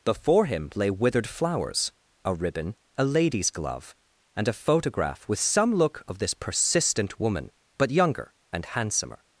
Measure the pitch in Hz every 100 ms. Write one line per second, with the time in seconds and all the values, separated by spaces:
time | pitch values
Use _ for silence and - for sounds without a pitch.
0 | - 110 - 185 185 85 76 101 101 95
1 | 120 120 107 - 165 151 80 - - _
2 | _ _ 98 87 87 80 80 - _ -
3 | 135 147 165 104 87 - 71 64 - -
4 | _ _ _ - 110 - - 160 147 -
5 | 76 67 - 104 - 202 233 208 156 -
6 | - 95 104 - - - - 175 - -
7 | 101 - 110 90 - _ _ - 135 151
8 | 175 123 - _ _ 87 - 120 107 -
9 | 62 - _ _